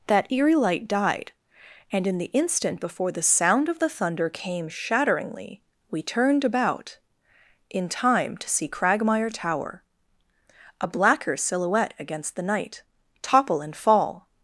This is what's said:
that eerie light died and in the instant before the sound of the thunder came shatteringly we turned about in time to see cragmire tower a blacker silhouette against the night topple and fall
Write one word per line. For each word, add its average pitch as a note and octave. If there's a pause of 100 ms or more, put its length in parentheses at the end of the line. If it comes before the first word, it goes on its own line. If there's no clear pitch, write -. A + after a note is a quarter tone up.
that G3+
eerie C#4+
light A3
died G3+ (600)
and F#3+
in F#3
the F3
instant B3+
before -
the E3+
sound A#3
of E4+
the D#4+
thunder E3+
came F3
shatteringly G3+ (280)
we D#3+
turned C#4
about A#3+ (720)
in F#3
time A3+
to -
see -
cragmire A3
tower E3 (960)
a -
blacker F3+
silhouette F3+
against D#3
the F#3
night G3 (400)
topple -
and D3+
fall G3+ (140)